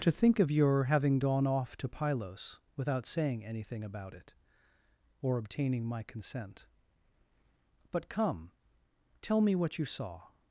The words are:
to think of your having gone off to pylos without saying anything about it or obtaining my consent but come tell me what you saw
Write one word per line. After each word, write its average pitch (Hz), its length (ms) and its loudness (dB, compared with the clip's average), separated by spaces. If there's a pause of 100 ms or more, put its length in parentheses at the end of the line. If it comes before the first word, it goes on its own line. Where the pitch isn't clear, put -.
to - 80 4
think 226 300 4
of 165 100 4
your 139 360 4
having 139 340 4
gone 135 260 2
off 135 320 -2
to - 100 -6
pylos 117 720 -4 (160)
without 131 300 -2
saying 127 400 -2
anything 110 380 -6
about 98 320 -8
it - 180 -20 (880)
or 127 160 0
obtaining 120 480 -2
my 117 160 -4
consent 107 640 -10 (1300)
but - 180 -4
come 107 400 -2 (720)
tell 214 200 2
me 208 120 6
what 175 240 0
you 156 80 0
saw 90 460 -8 (180)